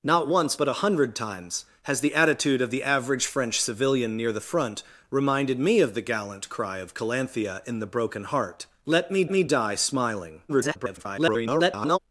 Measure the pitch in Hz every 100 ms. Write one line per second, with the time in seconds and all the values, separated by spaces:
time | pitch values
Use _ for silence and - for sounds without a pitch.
0 | 135 165 139 180 147 - 139 120 202 180
1 | 127 104 110 95 90 - - _ - 135
2 | 143 151 160 147 147 131 123 127 135 139
3 | 123 131 - 139 120 - - 107 135 135
4 | 117 110 117 107 - 175 123 104 - -
5 | _ 135 139 139 135 127 156 226 139 110
6 | 110 110 101 98 - - 104 95 92 -
7 | 113 123 131 117 104 95 - 117 104 120
8 | 113 107 98 143 98 - - _ - 165
9 | 175 196 180 190 165 139 107 101 - 135
10 | 120 107 82 80 - 135 120 - 127 92
11 | 101 98 110 214 165 151 175 196 285 370
12 | _